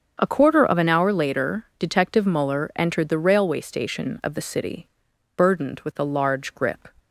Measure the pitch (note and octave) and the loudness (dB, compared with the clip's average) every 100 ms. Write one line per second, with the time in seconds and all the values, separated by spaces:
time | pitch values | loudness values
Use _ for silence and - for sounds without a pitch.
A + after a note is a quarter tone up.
0 | _ - - - D4+ D#4 - E3+ E3 E3 | _ -6 -4 4 4 6 4 2 2 2
1 | F#3+ G3 C#3+ C3+ C3+ G3+ - _ F3 G3 | 2 0 -2 -2 -4 -6 -10 _ -2 0
2 | - A3 G3 D#3 C#3 C#3 D3+ - E3+ E3+ | 2 2 2 0 0 -2 -4 -2 -2 0
3 | D#3 D#3+ F3 G3+ F#3+ C#3 - - A#2 - | -2 0 4 4 2 -2 -6 -6 -6 -6
4 | C3+ - - D3 - - - - - _ | -6 -6 -6 -8 -6 -6 -6 -10 -16 _
5 | _ _ _ - F#3 F3+ C3+ - D3+ - | _ _ _ 2 2 2 -4 -8 -10 -6
6 | C#3+ C#3+ C#3 C3+ - - A#2+ D#2 - _ | -4 0 0 -2 -6 -4 -4 -4 -16 _
7 | _ | _